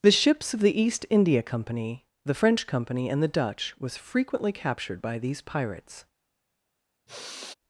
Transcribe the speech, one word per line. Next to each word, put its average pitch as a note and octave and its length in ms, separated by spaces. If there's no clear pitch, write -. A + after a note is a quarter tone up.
The G3+ 80
ships D4 440
of A3 60
the G3+ 200
East A3+ 300
India E3 320
Company, A#2 640
the C#3+ 80
French A3+ 320
Company, B2+ 420
and C#3+ 140
the D#3+ 60
Dutch C#3 500
was B2+ 200
frequently B3+ 540
captured A#2 480
by A#2 200
these B2+ 240
pirates. - 640